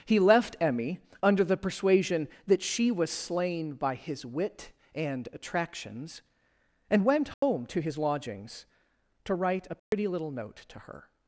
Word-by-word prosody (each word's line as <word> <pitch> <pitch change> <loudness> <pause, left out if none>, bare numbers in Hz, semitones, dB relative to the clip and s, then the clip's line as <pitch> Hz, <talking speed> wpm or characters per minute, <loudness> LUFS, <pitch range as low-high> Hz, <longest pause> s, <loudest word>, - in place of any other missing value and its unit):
He 220 -2 +5
left 215 +4 +6
Emmy 155 +1 0 0.2
under 200 0 +6
the 190 0 +1
persuasion 185 -4 +2 0.2
that 190 -2 +5
she 235 +5 +2
was 165 -8 0
slain 170 -1 -3
by 135 0 -2
his 140 0 -9
wit 160 - -6 0.2
and 140 -5 -4
attractions 165 - -6 0.7
and 205 -1 +4
went 285 +1 +3
home 265 - -1
to 175 - -2
his 160 -1 -5
lodgings 145 -9 -4 0.6
to 195 - 0
write 185 0 -1
a 165 - -8
pretty 210 +4 -3
little 170 -5 -4
note 115 -6 -11
to - - -17
her. - - -18
170 Hz, 155 wpm, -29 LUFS, 145-195 Hz, 0.7 s, left